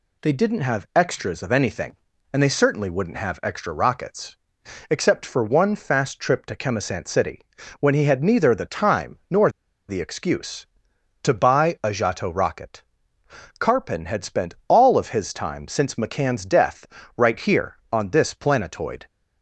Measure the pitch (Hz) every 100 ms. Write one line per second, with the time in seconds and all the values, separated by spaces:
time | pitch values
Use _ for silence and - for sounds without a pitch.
0 | _ _ 156 135 220 220 131 110 - 170
1 | 175 - 101 82 90 131 123 - 64 _
2 | _ _ _ 135 143 - 254 107 98 87
3 | 90 - 101 87 104 - 90 78 117 120
4 | - - - _ _ _ - - - 156
5 | - - - 135 107 143 202 208 - 139
6 | 135 - - 127 - 107 131 113 - 92
7 | - 139 90 - _ _ - - 143 143
8 | 147 131 170 240 147 107 90 - 208 120
9 | 65 - _ 190 190 - _ _ - 95
10 | 78 - 180 87 - - - _ _ _
11 | _ _ - 113 127 135 165 - 107 98
12 | 95 92 98 85 87 - - - _ _
13 | _ _ _ - - _ - 254 - 87
14 | 82 107 - - 87 - _ 190 262 143
15 | - 113 92 - 87 73 73 - 139 -
16 | 110 - 135 123 92 170 92 - - -
17 | - - 117 117 - 151 - _ _ 113
18 | 101 117 127 - 143 139 85 - 71 65
19 | - _ _ _